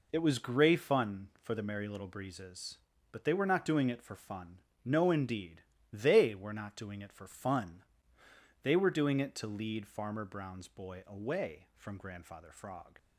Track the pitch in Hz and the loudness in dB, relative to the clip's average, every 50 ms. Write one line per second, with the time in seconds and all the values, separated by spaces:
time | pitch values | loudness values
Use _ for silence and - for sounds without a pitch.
0 | _ _ - 165 165 156 135 117 - - 120 131 151 160 175 - - - 139 131 | _ _ -2 2 2 2 2 2 -4 -2 4 6 6 6 6 4 2 2 2 2
1 | 120 104 101 95 98 95 _ - _ - 117 113 104 104 104 104 104 104 101 101 | 2 0 -4 -8 -10 -14 _ -18 _ -6 -4 -4 -4 -4 -4 -4 -4 -6 -6 -8
2 | 101 92 - 104 98 95 90 - 95 92 90 - - - - _ _ _ _ _ | -10 -10 -10 -10 -10 -10 -12 -14 -16 -16 -14 -14 -14 -14 -14 _ _ _ _ _
3 | _ _ - - _ 147 160 196 196 190 185 175 - - 156 151 135 123 120 120 | _ _ -16 -2 _ 0 2 2 4 2 2 2 2 2 2 4 4 2 0 -4
4 | - - 104 - - - 104 92 87 85 90 92 _ _ _ _ _ 120 143 160 | -10 -16 -16 -16 -10 -10 -10 -10 -10 -14 -18 -20 _ _ _ _ _ 2 4 4
5 | 175 180 170 151 135 117 120 104 92 82 82 - _ _ _ _ _ _ - 104 | 6 6 4 4 2 0 -2 -4 -4 -10 -14 -20 _ _ _ _ _ _ -12 2
6 | 107 143 190 226 180 117 107 92 98 104 104 107 104 104 - - 113 101 101 101 | 4 8 8 8 6 6 0 -6 -8 -8 -6 -6 -8 -10 -10 -10 -10 -8 -8 -10
7 | 101 98 - - 98 92 - - - 127 139 131 101 87 85 90 _ _ _ _ | -10 -14 -14 -18 -18 -18 -18 -4 0 0 0 0 -2 -6 -14 -18 _ _ _ _
8 | _ _ _ _ - - - - - _ _ _ _ 131 156 185 196 185 180 160 | _ _ _ _ -20 -20 -20 -20 -20 _ _ _ _ 2 4 4 4 4 4 4
9 | 147 143 139 135 139 135 - - - 107 104 104 110 110 110 110 104 - - - | 2 4 4 2 0 -2 -6 -8 -8 -8 -6 -4 -4 -4 -4 -4 -6 -8 -8 -6
10 | 107 104 104 110 107 95 - 101 95 95 92 92 87 - _ - 95 92 90 92 | -6 -4 -4 -6 -8 -8 -10 -10 -10 -10 -10 -12 -14 -16 _ -12 -12 -10 -10 -12
11 | 95 - 104 98 104 120 160 190 170 98 76 80 - _ _ _ - 110 98 92 | -14 -14 -14 -8 -4 -4 -2 -2 -4 -6 -8 -14 -20 _ _ _ -12 -12 -12 -10
12 | - 95 90 87 85 - 87 80 82 80 - - - 101 92 85 85 82 _ - | -10 -12 -12 -12 -14 -14 -16 -16 -16 -20 -18 -16 -14 -12 -12 -14 -16 -18 _ -20
13 | _ _ _ | _ _ _